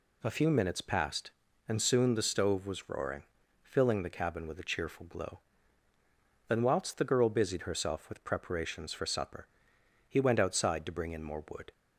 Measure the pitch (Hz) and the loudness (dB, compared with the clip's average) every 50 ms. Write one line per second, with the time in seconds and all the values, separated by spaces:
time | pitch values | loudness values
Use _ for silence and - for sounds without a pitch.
0 | _ _ _ _ - 113 - - 151 160 156 123 98 90 87 - - - 101 92 | _ _ _ _ -6 -4 0 2 2 4 4 4 2 2 -2 -4 -4 -2 0 0
1 | 76 76 - - - - _ _ _ _ _ _ _ - 110 104 - - 131 123 | 0 0 -4 -8 -10 -10 _ _ _ _ _ _ _ -4 -2 0 2 4 4 4
2 | 127 127 120 110 107 - - - 98 101 101 95 95 98 95 - - - - - | 4 4 2 2 0 0 0 2 4 4 2 2 -2 -6 -8 -8 -8 -8 -6 -4
3 | 69 67 69 71 - _ _ _ _ _ _ _ _ - - 143 131 123 110 101 | -4 -4 -6 -8 -10 _ _ _ _ _ _ _ _ -2 2 4 4 4 4 0
4 | 87 85 - - 87 85 82 82 82 80 78 85 90 - - - 85 78 - - | -2 -4 -4 -2 -4 -2 -2 -6 -8 -8 -8 -8 -6 -6 -4 -4 -4 -6 -8 -12
5 | 87 85 - 87 82 - - - _ _ _ _ _ _ _ _ _ _ _ _ | -18 -12 -10 -8 -8 -8 -10 -16 _ _ _ _ _ _ _ _ _ _ _ _
6 | _ _ _ _ _ _ _ _ _ _ 117 113 120 123 147 185 - - - - | _ _ _ _ _ _ _ _ _ _ 0 2 4 4 2 2 0 -6 -4 -4
7 | 147 - 135 127 120 113 104 117 107 87 92 87 - 95 82 - - 80 78 - | 0 2 4 4 4 4 4 2 0 2 0 -6 -6 -6 -6 -4 -2 -2 -4 -4
8 | - - - - _ - - 90 - - 90 82 82 - - - 80 78 - - | -6 -14 -16 -14 _ -4 -4 -4 -2 -4 -4 -4 -4 -4 -6 -8 -10 -10 -8 -6
9 | 80 - - - 69 - - 80 - _ _ _ _ _ _ _ _ _ _ _ | -6 -4 -4 -4 -6 -6 -10 -18 -18 _ _ _ _ _ _ _ _ _ _ _
10 | _ _ - 135 131 131 120 107 98 92 - - - 95 82 80 80 - 80 85 | _ _ 0 2 4 4 6 6 4 4 2 2 2 2 0 0 -4 -6 -6 -4
11 | 82 82 82 78 78 76 76 78 76 - - - - - _ _ _ _ _ | -4 -4 -6 -8 -6 -6 -8 -8 -8 -10 -14 -14 -14 -16 _ _ _ _ _